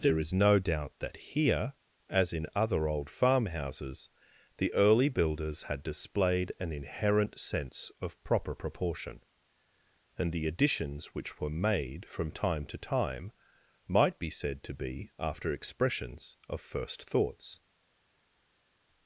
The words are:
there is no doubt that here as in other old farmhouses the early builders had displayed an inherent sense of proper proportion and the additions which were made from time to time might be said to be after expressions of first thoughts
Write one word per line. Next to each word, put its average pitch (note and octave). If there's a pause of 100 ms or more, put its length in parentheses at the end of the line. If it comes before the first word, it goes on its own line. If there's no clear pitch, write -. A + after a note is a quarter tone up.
there D#2+
is D#2+
no G2+
doubt D#2
that -
here B2 (360)
as F#2
in D#2+
other G2+
old D2+
farmhouses D#2+ (480)
the -
early A2
builders D#2
had D#2
displayed F2+
an E2+
inherent G#2
sense - (100)
of -
proper D#2+
proportion D#2 (960)
and F2
the D#2
additions D#2
which -
were D#2
made D#2+
from D#2+
time D#2
to -
time E2+ (560)
might A#2+
be E2
said C#2
to -
be C2+
after D#2
expressions - (120)
of -
first -
thoughts - (1500)